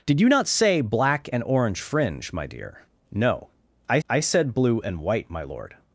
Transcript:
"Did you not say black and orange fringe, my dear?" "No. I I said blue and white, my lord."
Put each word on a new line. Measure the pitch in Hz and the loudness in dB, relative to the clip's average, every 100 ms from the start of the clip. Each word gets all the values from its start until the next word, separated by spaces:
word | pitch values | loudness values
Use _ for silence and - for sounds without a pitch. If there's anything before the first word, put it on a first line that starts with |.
"Did | - 143 | 2 4
you | 233 | 6
not | 277 - | 4 2
say | - 220 175 | 2 2 2
black | 113 117 135 143 - | 0 2 2 0 -2
and | 123 | -4
orange | 117 131 117 - | 0 0 0 -2
fringe, | - 151 123 69 - | -2 0 0 -4 -8
my | 80 69 | -8 -8
dear?" | 62 50 - _ _ _ | -10 -14 -16 _ _ _
"No. | 98 120 92 - _ _ _ - | 0 0 0 -8 _ _ _ -2
I | 127 - | -2 0
I | 127 | -2
said | 151 180 147 | 2 0 2
blue | 117 127 113 | 2 2 2
and | 101 87 | -2 -4
white, | 80 110 - | -2 -2 -4
my | 85 | -10
lord." | 69 64 50 - _ | -8 -12 -14 -20 _